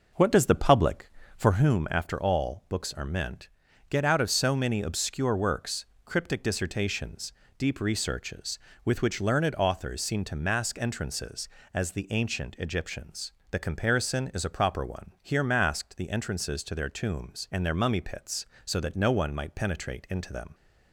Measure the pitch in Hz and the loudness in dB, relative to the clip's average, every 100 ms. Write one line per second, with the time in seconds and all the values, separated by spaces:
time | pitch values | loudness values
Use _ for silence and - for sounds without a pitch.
0 | _ - 190 208 - - - 131 82 - | _ 4 8 8 8 4 8 8 8 2
1 | - - - - 117 92 147 104 76 85 | -14 -20 -20 2 4 6 6 6 2 0
2 | - 80 98 87 64 - _ 92 - - | -2 -2 2 2 0 -6 _ -6 -4 -8
3 | 69 90 64 - - _ _ _ - 143 | -4 -2 -4 -8 -18 _ _ _ -4 0
4 | 143 160 113 - 131 135 123 107 80 - | 2 2 2 2 2 2 0 0 -2 -4
5 | - - 131 101 101 76 - - - - | -4 -2 0 2 2 0 -4 -10 -10 -20
6 | - 175 170 - 110 - 90 - 101 - | -4 -4 -2 -2 -2 -2 -2 -2 -2 -4
7 | 57 - - - - _ 135 135 101 107 | -8 -10 -14 -14 -20 _ -2 0 -2 0
8 | - 62 - - - - - - - 117 | -2 -4 -8 -10 -10 -12 -14 -6 -2 2
9 | 120 - 101 135 160 - 95 90 65 62 | 0 0 0 2 0 2 2 2 -6 -6
10 | - 107 90 73 85 117 117 - 120 - | -2 -2 -2 -2 0 0 -2 -4 -4 -4
11 | 71 - 58 - - - - - 90 101 | -6 -6 -10 -12 -14 -16 -6 -2 -2 -4
12 | 92 107 117 - 64 - 85 87 - - | -2 -2 -2 -4 -6 -6 -4 -4 -4 -12
13 | - - - _ _ 92 - 78 113 123 | -12 -12 -12 _ _ -4 -4 -2 2 2
14 | - 131 131 95 87 - 98 - 64 - | 0 -2 -2 -4 -4 0 0 0 -6 -8
15 | - _ - 139 131 123 85 76 - - | -14 _ -2 0 2 4 4 2 -8 -8
16 | 90 107 - 92 - 71 - 78 71 - | -4 -2 -2 -4 -4 -4 -4 -4 -4 -4
17 | 117 76 60 - - 95 87 82 123 101 | -4 -4 -6 -12 -6 -2 0 2 2 0
18 | - - - - - - - 92 78 95 | -4 -10 -8 -8 -8 -16 -4 -2 -2 2
19 | 107 120 76 73 73 - 104 87 - 62 | 2 4 0 -2 -6 -4 -4 -4 -6 -10
20 | - 92 - 62 57 - _ _ _ | -6 -6 -4 -10 -10 -18 _ _ _